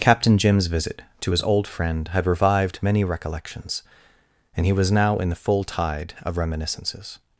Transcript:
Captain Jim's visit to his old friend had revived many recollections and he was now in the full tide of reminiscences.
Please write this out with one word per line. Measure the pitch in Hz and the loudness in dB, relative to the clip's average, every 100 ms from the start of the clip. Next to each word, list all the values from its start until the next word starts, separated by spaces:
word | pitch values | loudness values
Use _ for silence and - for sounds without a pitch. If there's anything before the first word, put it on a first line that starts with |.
Captain | 120 113 - 104 | 4 4 4 4
Jim's | 107 101 | 6 4
visit | 90 82 - - - _ | 2 -2 -4 -10 -16 _
to | - | -2
his | 110 | -2
old | - 104 101 | 0 0 -2
friend | - 82 80 80 | -4 -2 -2 -2
had | 90 90 | -2 0
revived | 87 98 98 95 - | 2 2 2 -2 -2
many | 101 104 | 0 2
recollections | 95 82 80 78 - - - - _ _ _ _ _ _ _ | 0 -4 -6 -10 -10 -16 -12 -12 _ _ _ _ _ _ _
and | - | -2
he | 92 | 0
was | 98 92 | 2 4
now | 104 104 104 | 4 4 2
in | 92 | -2
the | |
full | 87 - 101 | -2 0 0
tide | 95 - 82 73 82 - | 0 -4 -2 -4 -8 -8
of | - 87 | -6 -2
reminiscences. | 82 78 78 - - - 98 - _ | -2 -4 -6 -8 -10 -12 -18 -20 _